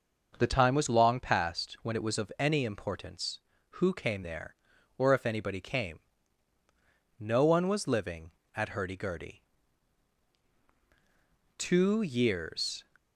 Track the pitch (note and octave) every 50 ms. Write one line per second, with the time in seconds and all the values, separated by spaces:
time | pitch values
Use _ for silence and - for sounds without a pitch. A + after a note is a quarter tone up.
0 | _ _ _ _ _ _ - - B2 A#2+ - C3 B2+ B2+ C3 D3 D3 - A#2 A2+
1 | A#2 A#2+ B2 B2 - - A#2+ F#2+ E2+ E2+ E2 - - - - _ - A2+ A2 A2
2 | G#2+ A2 G#2 - G#2+ - - - C#3 D3+ D#3+ D3 B2+ A2 G2+ - - G#2+ F#2 -
3 | - F#2 F2+ - - - - - _ _ _ _ _ _ - - F3+ F#3 F#3 -
4 | - A#2+ G#2+ G2 F#2 E2+ D#2+ D#2 - - _ _ _ _ _ _ _ _ _ -
5 | C3 C3+ C3+ B2 - A#2+ A2 A2 - G2+ G2 F#2 - - - C3 A2 E2+ D#2 -
6 | _ _ _ _ _ _ _ _ _ _ _ _ _ _ _ _ _ _ _ _
7 | _ _ _ _ G#2+ G#2 A2+ B2 C#3+ D#3 E3 E3+ F3+ F#3 G#3 G#3 - D3 B2+ A2
8 | F2+ F2+ E2+ E2 D#2+ E2 _ _ _ _ _ - G#2+ F#2 F2+ G#2+ F#2+ F2+ F#2+ F2+
9 | - G2 F2 D#2+ E2 E2 - _ _ _ _ _ _ _ _ _ _ _ _ _
10 | _ _ _ _ _ _ _ _ _ _ _ _ _ _ _ _ _ _ _ _
11 | _ _ _ _ _ _ _ _ _ _ _ - - - F3+ F3+ F#3 G3 G#3 A3+
12 | A3 D#3 B2 A#2+ B2 A2+ F#2+ F2 D#2+ - - - - - - - - _ _ _
13 | _ _ _